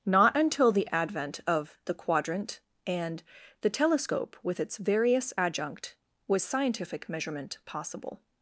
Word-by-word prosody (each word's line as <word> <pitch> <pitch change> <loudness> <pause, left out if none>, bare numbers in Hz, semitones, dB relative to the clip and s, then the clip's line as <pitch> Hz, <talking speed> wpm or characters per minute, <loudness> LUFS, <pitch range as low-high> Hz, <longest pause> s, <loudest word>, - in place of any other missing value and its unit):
Not 195 +5 +7
until 290 -5 +5
the 200 -2 +2
advent 165 -3 -2
of 160 -3 0
the 180 - -1
quadrant 165 +4 -1 0.3
and 170 -2 -3 0.4
the 215 - +3
telescope 310 - +1
with 180 -1 -3
its 155 - -3
various 235 +6 +3
adjunct 190 - -2 0.3
was 195 -2 +3
scientific 235 -9 -2
measurement 160 -4 -6
possible. - - -8
190 Hz, 130 wpm, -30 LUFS, 165-250 Hz, 0.4 s, Not